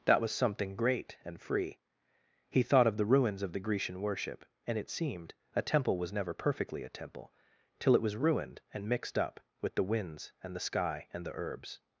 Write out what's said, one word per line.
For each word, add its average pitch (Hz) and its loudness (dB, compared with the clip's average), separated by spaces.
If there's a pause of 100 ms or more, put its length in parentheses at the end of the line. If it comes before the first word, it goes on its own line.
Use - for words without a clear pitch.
That 95 6
was 113 0
something 104 0
great 117 -2
and 85 -10
free. 92 -2 (720)
He 127 4
thought 127 6
of 107 2
the 104 2
ruins 107 4
of 87 -4
the 98 -2
Grecian 95 -2
worship, 98 -4 (200)
and 113 -2
it 104 -4
seemed, 92 -6 (220)
a 113 2
temple 120 2
was 87 -2
never 95 -2
perfectly 80 -2
a 64 -10
temple, - -12 (480)
till 127 6
it - 6
was 104 0
ruined 110 0 (120)
and 104 -4
mixed - 0
up - -2 (220)
with - -2
the 101 2
winds 92 -4
and 92 -8
the 87 -6
sky 82 -2
and 87 -6
the 80 -6
herbs. - -8 (180)